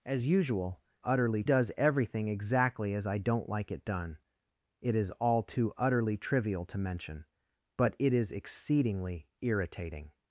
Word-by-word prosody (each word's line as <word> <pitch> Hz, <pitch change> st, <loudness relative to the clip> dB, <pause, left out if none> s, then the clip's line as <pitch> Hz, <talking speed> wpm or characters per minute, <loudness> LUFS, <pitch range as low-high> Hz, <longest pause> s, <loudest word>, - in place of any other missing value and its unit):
As 130 Hz, -1 st, -1 dB
usual, 120 Hz, -, +1 dB, 0.2 s
utterly 120 Hz, -4 st, +2 dB
does 130 Hz, -3 st, +4 dB
everything 125 Hz, -7 st, +2 dB
exactly 105 Hz, 0 st, +1 dB
as 105 Hz, 0 st, -2 dB
I 100 Hz, +2 st, -1 dB
don't 115 Hz, +3 st, 0 dB
like 105 Hz, -1 st, -4 dB
it -, -, -7 dB
done. 85 Hz, -6 st, -5 dB, 0.6 s
It 120 Hz, -2 st, 0 dB
is 105 Hz, -4 st, +1 dB
all 115 Hz, -1 st, +2 dB
too 115 Hz, 0 st, -1 dB
utterly 120 Hz, -4 st, +2 dB
trivial 105 Hz, -7 st, -1 dB
to 100 Hz, -, -7 dB
mention, 85 Hz, -5 st, -6 dB, 0.5 s
but -, -, +3 dB
it 135 Hz, -1 st, +3 dB
is 120 Hz, -4 st, +2 dB
exceedingly 100 Hz, -, -1 dB
irritating. 85 Hz, -9 st, -3 dB
110 Hz, 145 wpm, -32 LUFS, 95-125 Hz, 0.6 s, does